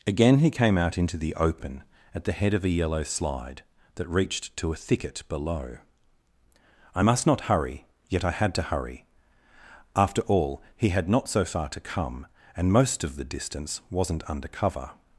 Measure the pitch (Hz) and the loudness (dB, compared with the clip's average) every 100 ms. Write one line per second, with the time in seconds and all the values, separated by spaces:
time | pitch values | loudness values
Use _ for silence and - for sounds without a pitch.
0 | - 98 117 139 160 - 117 92 85 92 | 0 6 8 8 6 4 4 4 2 2
1 | 87 80 78 - 82 80 69 67 - _ | -2 0 -4 0 0 0 -10 -12 -16 _
2 | _ - 101 82 101 101 92 85 82 80 | _ -6 -6 0 0 2 0 0 0 -2
3 | 76 - 80 67 62 67 _ _ _ - | -4 -4 -4 -4 -10 -16 _ _ _ -10
4 | - 85 95 - - - 80 80 - 131 | -2 0 0 -4 -8 -6 -4 -4 -2 -2
5 | 71 - - 76 78 82 64 60 _ _ | -2 -12 -8 -6 -4 -4 -6 -14 _ _
6 | _ _ _ _ _ _ _ _ _ 90 | _ _ _ _ _ _ _ _ _ 2
7 | 101 120 165 131 - 95 65 67 _ _ | 4 4 2 2 2 0 0 -8 _ _
8 | _ 90 87 - 104 92 87 73 62 64 | _ -2 -2 0 0 0 -4 -4 -6 -12
9 | _ _ _ _ _ - - - _ - | _ _ _ _ _ -20 -20 -20 _ 2
10 | 98 - - 98 73 69 - _ 110 92 | 2 2 2 2 2 -6 -14 _ 0 0
11 | 85 117 - 107 87 85 73 - - - | 0 0 0 -2 0 -2 -6 -8 -8 -4
12 | 67 65 71 _ - - 90 107 135 - | -4 -6 -14 _ -16 -2 4 4 4 0
13 | 78 71 67 69 - 71 73 - _ 90 | -6 -6 -8 -8 -8 -10 -8 -10 _ -2
14 | 90 80 - 73 69 - 98 65 67 - | 0 -2 -4 -8 -8 -2 -2 -2 -12 -18
15 | _ | _